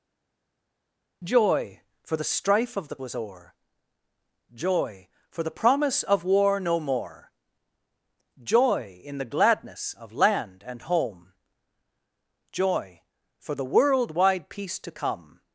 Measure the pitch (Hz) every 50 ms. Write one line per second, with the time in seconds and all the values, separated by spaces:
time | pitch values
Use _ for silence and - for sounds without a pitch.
0 | _ _ _ _ _ _ _ _ _ _ _ _ _ _ _ _ _ _ _ _
1 | _ _ _ _ 180 170 233 247 214 - 160 143 120 101 101 - _ _ _ _
2 | _ - 160 151 147 - - - - 196 202 220 247 233 - 202 160 135 151 -
3 | 131 123 - 123 113 104 92 87 87 82 _ _ _ _ _ _ _ _ _ _
4 | _ _ _ _ _ _ _ _ _ _ 123 117 147 185 185 175 143 117 101 95
5 | 92 _ _ _ _ _ _ - 156 160 - - - 233 269 285 294 277 - -
6 | - - 202 180 170 180 190 202 202 196 196 196 185 175 170 165 156 143 131 120
7 | 101 85 80 - - _ _ _ _ _ _ _ _ _ _ _ _ _ _ _
8 | _ _ _ _ _ _ _ - 120 113 208 240 262 254 202 147 113 98 92 90
9 | 107 143 143 139 135 117 139 151 190 226 220 - - 110 92 - - - - 104
10 | 117 104 110 131 175 214 208 160 117 98 92 92 - 123 123 120 - - 180 170
11 | 139 117 95 85 85 _ _ _ _ _ _ _ _ _ _ _ _ _ _ _
12 | _ _ _ _ _ _ _ _ _ _ - 175 190 190 180 143 104 95 90 _
13 | _ _ _ _ _ _ _ _ _ - 147 123 131 127 147 214 277 285 269 262
14 | 240 175 151 170 185 190 190 185 - _ - 202 202 175 - - - 170 - -
15 | 151 135 113 90 82 73 - _ _ _